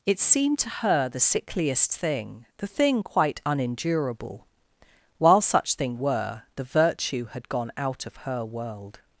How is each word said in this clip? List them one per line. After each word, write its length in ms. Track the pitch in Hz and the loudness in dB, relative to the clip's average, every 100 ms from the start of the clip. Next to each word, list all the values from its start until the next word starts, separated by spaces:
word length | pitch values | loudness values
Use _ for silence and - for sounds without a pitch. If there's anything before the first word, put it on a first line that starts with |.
It 140 | - 190 | 0 -2
seemed 380 | - 269 285 294 | 2 2 4 0
to 100 | 226 | -2
her 400 | - 214 156 131 | -2 2 2 2
the 100 | 127 | 0
sickliest 760 | - 185 - - 151 131 - | 0 0 -2 -2 0 0 -2
thing, 520 | - 165 135 104 107 123 - | -2 -2 -2 -6 -14 -20 -12
the 100 | 202 | -8
thing 360 | - 285 247 | 0 2 2
quite 360 | - 190 156 - | 0 0 0 0
unendurable. 1000 | 147 143 123 120 165 160 135 113 117 - _ _ _ _ _ _ _ _ | -2 0 -2 -2 -2 0 -2 -6 -10 -12 _ _ _ _ _ _ _ _
While 220 | 160 196 | 6 8
such 340 | - - - | 6 0 0
thing 240 | - 131 120 | -4 -4 -2
were, 420 | 139 120 104 110 _ | -2 -2 -4 -8 _
the 80 | - | -10
virtue 640 | 127 156 160 - - 127 117 | 0 4 4 2 -4 -4 -6
had 160 | 123 - | -10 -4
gone 220 | 127 117 - | -4 -4 -4
out 300 | 135 127 - | -6 -6 -12
of 80 | - | -10
her 180 | - 127 | -6 -4
world. 580 | 113 117 117 104 101 - _ _ | -4 -6 -8 -10 -14 -18 _ _